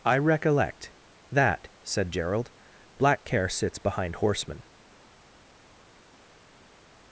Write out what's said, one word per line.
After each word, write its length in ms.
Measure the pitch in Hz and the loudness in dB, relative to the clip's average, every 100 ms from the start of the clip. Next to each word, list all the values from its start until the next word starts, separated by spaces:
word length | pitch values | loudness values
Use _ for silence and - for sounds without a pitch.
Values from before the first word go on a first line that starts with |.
"I 140 | 117 131 | 2 2
recollect 760 | 151 156 160 143 82 - - - - - - | 2 2 2 2 0 -4 -20 -20 -20 -20 -2
that," 380 | 131 127 85 - - | 2 2 0 -8 -18
said 280 | - - 92 | -6 -2 -2
Gerald. 400 | 90 85 107 120 - - - - - | -2 -2 -2 -4 -14 -20 -20 -20 0
"Black 280 | 139 139 | 2 2
care 240 | - 113 92 | 0 -2 -2
sits 300 | - 101 - | -2 -4 -2
behind 380 | 101 - 90 85 | -4 -4 -6 0
horseman." 460 | 107 98 - 73 - - - - - - - - - - - - - - - - - - - - - - - - - | 0 0 -6 -12 -16 -20 -20 -20 -20 -20 -20 -20 -20 -20 -20 -20 -20 -20 -20 -20 -20 -20 -20 -20 -20 -20 -20 -20 -20